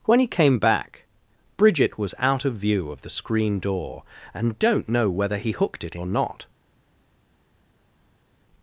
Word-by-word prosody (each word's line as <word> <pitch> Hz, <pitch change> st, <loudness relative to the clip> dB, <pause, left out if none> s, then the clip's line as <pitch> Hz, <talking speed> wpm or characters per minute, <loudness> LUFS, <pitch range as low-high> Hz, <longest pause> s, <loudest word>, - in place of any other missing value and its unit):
When 235 Hz, +3 st, +6 dB
he 260 Hz, -, +3 dB
came 145 Hz, -, +4 dB
back -, -, 0 dB, 0.5 s
Bridget 195 Hz, -, +4 dB
was 100 Hz, -3 st, -3 dB
out 135 Hz, +1 st, +1 dB
of 135 Hz, -4 st, -1 dB
view 100 Hz, -6 st, -1 dB
of 75 Hz, -3 st, -12 dB
the -, -, -12 dB
screen 110 Hz, -2 st, -1 dB
door 95 Hz, 0 st, -5 dB, 0.3 s
and 115 Hz, 0 st, -3 dB
don't 220 Hz, -, +2 dB
know 115 Hz, -2 st, +1 dB
whether 100 Hz, +3 st, -1 dB
he 110 Hz, +2 st, -3 dB
hooked -, -, -3 dB
it -, -, -9 dB
or 90 Hz, +1 st, -7 dB
not. 90 Hz, -, -3 dB
110 Hz, 155 wpm, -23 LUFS, 100-135 Hz, 0.5 s, When